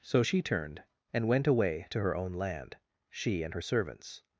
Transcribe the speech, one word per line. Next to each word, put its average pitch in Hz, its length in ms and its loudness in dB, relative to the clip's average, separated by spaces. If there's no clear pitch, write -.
So - 220 4
she 185 200 2
turned, 76 420 -4
and 113 160 0
went 135 200 4
away 98 420 2
to 110 100 -2
her 92 160 2
own 92 180 -4
land, 87 440 -6
she 90 340 -2
and 80 100 -6
her 85 80 -4
servants. 85 640 -4